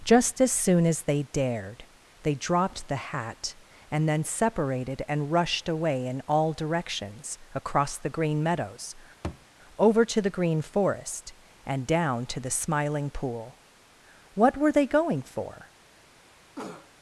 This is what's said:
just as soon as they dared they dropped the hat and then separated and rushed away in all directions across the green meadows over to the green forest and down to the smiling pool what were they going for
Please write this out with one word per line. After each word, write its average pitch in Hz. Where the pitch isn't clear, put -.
just -
as 262
soon 175
as 165
they 147
dared 120
they 147
dropped 175
the 139
hat -
and 156
then 156
separated 135
and 147
rushed -
away 156
in 131
all 156
directions 151
across -
the -
green 151
meadows 147
over 220
to 220
the 190
green 165
forest -
and 131
down 139
to -
the 127
smiling 147
pool 117
what 240
were 294
they 285
going 285
for -